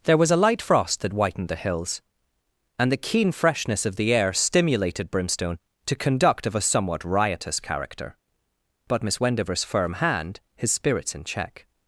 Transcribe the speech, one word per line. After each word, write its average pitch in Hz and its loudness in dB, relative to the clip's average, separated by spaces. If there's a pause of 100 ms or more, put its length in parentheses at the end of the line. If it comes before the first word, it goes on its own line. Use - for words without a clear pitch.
There 160 6
was 160 4
a 170 6
light 214 2
frost 120 0
that 95 -2
whitened 98 0
the 82 -2
hills, 87 -4 (800)
and 127 2
the 131 0
keen 214 2
freshness 139 0
of 98 -2
the 110 2
air 101 4
stimulated 104 0
Brimstone 90 -2 (300)
to 139 0
conduct - 2
of 104 -2
a 107 2
somewhat 92 0
riotous 92 0
character, - -8 (720)
but 120 -2
Miss 104 -2
Wendover's 110 0
firm 87 0
hand 95 -4 (160)
his - -4
spirits - -2
in - -10
check. - -8 (220)